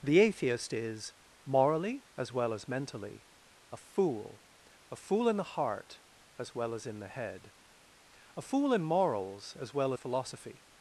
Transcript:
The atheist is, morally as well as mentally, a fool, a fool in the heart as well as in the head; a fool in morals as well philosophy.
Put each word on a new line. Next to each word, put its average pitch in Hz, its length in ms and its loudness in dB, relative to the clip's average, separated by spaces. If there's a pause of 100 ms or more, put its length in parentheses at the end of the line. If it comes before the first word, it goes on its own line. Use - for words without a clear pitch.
The - 160 8
atheist 156 540 4
is, 110 400 -6 (320)
morally 160 580 4 (140)
as 123 160 -4
well 120 200 2
as 104 140 -6
mentally, 117 560 -6 (480)
a 117 60 -12
fool, 127 640 -2 (480)
a - 60 -8
fool 226 340 2
in 214 80 2
the 190 180 -6
heart 113 440 -2 (400)
as 123 160 -8
well 117 180 -2
as 113 140 -8
in 107 120 -8
the 104 80 -10
head; 101 440 -10 (840)
a 175 60 -8
fool 277 320 2
in 208 80 2
morals 127 760 0
as 123 160 -10
well 135 180 2
philosophy. 123 720 -6 (180)